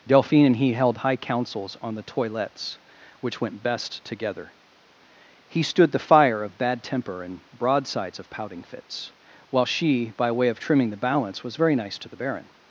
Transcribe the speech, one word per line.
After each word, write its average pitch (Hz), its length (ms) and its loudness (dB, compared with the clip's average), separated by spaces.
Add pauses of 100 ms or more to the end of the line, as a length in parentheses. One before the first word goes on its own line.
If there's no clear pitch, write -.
Delphine 139 380 6
and 127 100 6
he 123 180 2
held 120 260 2
high 135 160 0
councils 120 680 -6
on 113 140 -8
the 107 80 -10
toilettes - 760 -6 (400)
which 120 220 -6
went 104 200 -6
best 120 420 -6
together; 101 520 -8 (920)
he 165 140 -2
stood 165 300 4
the 135 80 -2
fire 135 420 6
of 104 160 -10
bad 123 240 -2
temper 104 400 -6
and 90 200 -12 (120)
broadsides 123 640 -2
of - 140 -16
pouting 98 320 -10
fits, - 500 -16 (380)
while 127 140 4
she, 120 520 0
by 120 140 0
way 123 160 2
of 117 120 0
trimming 135 300 4
the 104 80 -8
balance, 123 460 -2
was 120 120 -10
very 160 200 2
nice 104 240 -4
to - 100 -14
the 107 80 -18
Baron. 117 300 -6 (220)